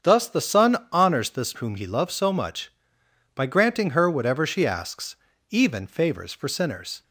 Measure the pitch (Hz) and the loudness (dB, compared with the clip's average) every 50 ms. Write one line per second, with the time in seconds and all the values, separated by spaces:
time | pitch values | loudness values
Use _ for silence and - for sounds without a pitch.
0 | - 170 208 240 - - - 165 - - - 202 220 240 240 - - _ - 175 | 6 6 4 4 4 -2 -4 -4 -2 2 4 4 6 6 4 0 -4 _ 2 4
1 | 185 185 165 120 104 - _ 131 120 - - - 127 113 104 98 104 90 101 127 | 4 4 4 0 -2 -4 _ -6 -6 -6 -6 -6 -6 -6 -6 -6 -8 -4 -2 -2
2 | 175 175 - - 196 196 190 175 104 82 - - - - _ _ _ _ _ _ | -2 -2 -2 -2 -2 0 0 -2 -4 -4 -6 -10 -12 -12 _ _ _ _ _ _
3 | _ _ _ _ _ _ _ - 135 131 131 185 214 240 233 - 208 180 127 165 | _ _ _ _ _ _ _ -4 -4 0 2 2 2 2 0 0 -2 0 2 2
4 | 175 175 165 139 117 120 127 147 160 147 - 196 170 117 92 85 85 - - - | 2 2 2 0 0 0 0 0 -2 -2 0 0 0 0 0 -2 -6 -10 -12 -12
5 | - - - _ _ _ _ _ _ _ - 233 262 196 120 98 98 95 - - | -12 -14 -14 _ _ _ _ _ _ _ 2 2 2 2 2 -4 -8 -6 -2 0
6 | 165 165 120 87 87 87 - _ - 139 - - 180 156 107 87 - - - - | 0 0 0 -4 -10 -14 -12 _ -8 -6 -2 -2 -2 -4 -4 -8 -10 -14 -14 -14
7 | _ _ | _ _